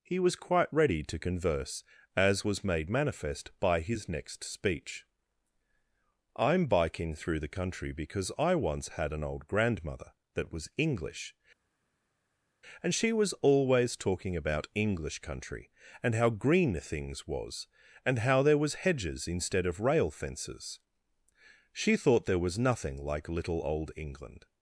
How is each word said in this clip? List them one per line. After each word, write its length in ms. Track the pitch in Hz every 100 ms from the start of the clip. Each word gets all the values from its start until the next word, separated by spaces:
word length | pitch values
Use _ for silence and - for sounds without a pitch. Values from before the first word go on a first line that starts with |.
He 160 | _ 185
was 160 | 180
quite 360 | - - 180 -
ready 300 | 147 151 80
to 160 | 69 80
converse, 640 | 87 90 87 71 67 - _ - _
as 320 | - 98 101
was 200 | 107 98
made 240 | 95 82 80
manifest 600 | 123 147 - 73 69 - _
by 200 | 95 85
his 280 | 80 80 -
next 360 | 78 - -
speech. 600 | - - 101 73 - - _ _ _ _ _ _ _ _ _ _ _ _ _ -
"I'm 300 | 117 185 151
biking 480 | 95 82 - 82
through 260 | 78 - 80
the 140 | 73
country 380 | - 92 - 71
because 380 | 71 76 101 92 -
I 160 | 160
once 340 | 175 90 73 -
had 240 | - 76
an 120 | 78
old 220 | 73 69 -
grandmother 680 | 98 117 101 80 65 - _ _
that 180 | - 73
was 180 | 82 - -
English, 580 | 160 113 67 - - _ _ _ _ _ _ _ _ _ _ _ _ _ - -
and 120 | 170
she 180 | 165 226
was 200 | 226 202
always 600 | - 139 139 131 127 123 -
talking 400 | 101 90 95 87
about 320 | 78 76 -
English 460 | 107 107 90 73 -
country, 500 | - 67 - 60 - _ - -
and 120 | 120
how 140 | 113 117
green 500 | 107 127 180 156 80
things 480 | - 78 69 69 -
was, 420 | 69 57 - - _ - -
and 160 | 123 127
how 220 | 120 131
there 160 | 143 147
was 260 | 147 -
hedges 420 | 190 156 87 67 -
instead 380 | 87 - 95
of 160 | 90 85
rail 300 | 117 156 87
fences. 680 | - 73 65 - - - - _ _ _ _ _ _ - - _
She 240 | - - 220
thought 300 | 151 117 -
there 200 | 92 87
was 120 | 92
nothing 440 | 127 117 76 69
like 260 | 71 76 -
little 360 | 85 82 82
old 280 | 71 78 78 -
England. 480 | 76 67 60 - _ _